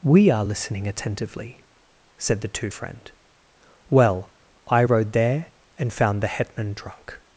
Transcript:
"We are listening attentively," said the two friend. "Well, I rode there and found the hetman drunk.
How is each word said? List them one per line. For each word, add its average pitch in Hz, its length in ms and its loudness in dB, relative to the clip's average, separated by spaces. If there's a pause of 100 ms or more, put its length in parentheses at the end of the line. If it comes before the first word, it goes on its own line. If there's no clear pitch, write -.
"We 180 280 6
are 107 120 0
listening 104 460 -6
attentively," 110 760 -8 (520)
said 104 240 -2
the 104 80 -8
two - 220 -6
friend. - 420 -12 (800)
"Well, 104 400 4 (380)
I 120 160 4
rode 113 320 2
there 123 340 0 (300)
and 120 160 -4
found 104 280 0
the 107 60 -2
hetman - 460 -6
drunk. - 460 -16 (180)